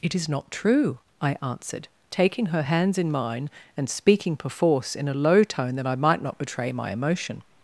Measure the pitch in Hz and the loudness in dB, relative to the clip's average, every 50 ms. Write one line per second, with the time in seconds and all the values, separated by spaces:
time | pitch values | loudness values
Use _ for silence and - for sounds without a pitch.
0 | - 165 - 185 165 156 147 139 - _ - - - 208 247 294 285 185 - - | -2 -2 -2 -2 -2 -2 -4 -4 -4 _ -12 -2 2 4 4 4 2 0 -2 -6
1 | _ _ _ _ 165 139 143 - - 131 120 - - - - 160 156 _ _ _ | _ _ _ _ -2 -2 -2 -2 -4 -6 -6 -8 -10 -12 -10 -12 -12 _ _ _
2 | _ _ - - 185 190 - - 233 165 165 165 143 131 165 165 180 196 185 185 | _ _ 0 2 2 2 2 0 -2 0 0 -2 0 2 2 2 2 2 0 0
3 | 170 160 147 139 120 113 117 123 143 147 - - - _ _ - 139 123 - - | 0 0 0 -2 -2 -4 -4 -6 -6 -8 -10 -16 -20 _ _ -6 -4 -4 -6 2
4 | _ 202 208 202 - 185 156 - - 139 - - 175 170 151 131 - - - - | _ 4 4 4 2 -4 -4 -4 -6 -10 -2 2 4 4 4 4 0 -4 -6 -4
5 | 143 143 139 139 143 156 180 208 220 - - - 131 123 127 135 127 131 131 127 | -4 -2 -2 2 4 6 6 6 4 4 0 -4 -2 -2 -4 -4 -2 -2 -2 2
6 | 147 160 160 - - 139 - _ 143 - - - 120 127 123 123 117 101 101 117 | 2 2 2 2 -2 -8 -6 _ -8 -8 -6 -6 -4 -4 -4 -4 -4 -4 -4 -2
7 | 135 151 175 175 - - 107 107 - _ _ _ | -2 -2 -2 -2 -4 -10 -10 -12 -12 _ _ _